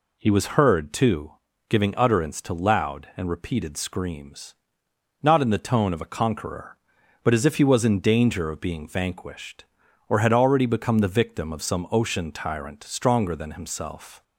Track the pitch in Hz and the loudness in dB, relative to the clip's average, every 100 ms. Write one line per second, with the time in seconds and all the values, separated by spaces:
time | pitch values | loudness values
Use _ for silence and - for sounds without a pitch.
0 | _ _ 107 101 - - 139 85 76 - | _ _ 2 2 2 2 4 2 -2 0
1 | 131 80 76 _ _ _ _ 110 101 95 | 2 2 -6 _ _ _ _ 0 0 0
2 | 123 101 78 - - 85 95 107 76 71 | 2 2 0 -8 -8 -2 0 0 -2 -10
3 | - - 90 85 - 117 82 73 - 98 | -14 -8 -6 -6 -4 -6 -6 -10 -8 -6
4 | 90 76 71 71 - _ _ _ _ _ | -6 -8 -14 -18 -20 _ _ _ _ _
5 | _ _ 143 160 123 101 - 120 101 82 | _ _ 2 4 4 0 0 0 0 -2
6 | - - 113 107 - - - - _ _ | -8 -4 -2 -2 -8 -10 -14 -20 _ _
7 | _ _ 123 117 143 - 139 123 113 101 | _ _ 2 4 2 4 4 6 4 2
8 | 110 113 120 98 80 78 92 82 76 92 | 4 4 2 0 -6 -4 -6 -6 -6 -4
9 | 90 87 - - - - _ _ _ _ | -4 -4 -14 -16 -18 -20 _ _ _ _
10 | _ 107 110 117 131 139 123 113 - 110 | _ 2 4 4 4 2 2 0 2 2
11 | 98 104 - - 78 78 - 92 90 113 | 2 2 0 -4 -8 -8 -4 -4 0 0
12 | 113 - 80 - - 78 73 73 - - | 0 -4 -6 -8 -8 -8 -10 -14 -14 -2
13 | 131 120 92 78 76 76 - - 76 76 | 0 2 0 -4 -8 -10 -12 -8 -10 -12
14 | - - _ | -18 -20 _